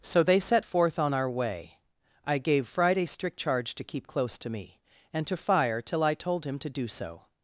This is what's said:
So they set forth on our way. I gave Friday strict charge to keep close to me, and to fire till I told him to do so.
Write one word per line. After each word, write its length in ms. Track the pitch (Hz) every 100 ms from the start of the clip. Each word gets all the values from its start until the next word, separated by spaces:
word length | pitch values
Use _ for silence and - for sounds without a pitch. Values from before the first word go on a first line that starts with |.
So 220 | - 175
they 160 | 160 190
set 260 | - 233
forth 340 | - 180 170 160
on 160 | 147
our 160 | 135 131
way. 500 | 123 120 90 82 _ _ _ _ _ -
I 120 | 147
gave 300 | 131 143
Friday 400 | 123 - 175 190
strict 320 | 175 - 180 -
charge 380 | 160 127 117
to 80 | -
keep 260 | 127 139 -
close 300 | 151 123 -
to 100 | 117
me, 320 | 110 82 _ _ _ _
and 140 | 156 156
to 100 | 175
fire 440 | - 185 127 113
till 220 | - 160
I 120 | 156
told 300 | 156 180 175
him 140 | 143 139
to 100 | 147
do 180 | 135 117
so. 380 | - 87 85 _ _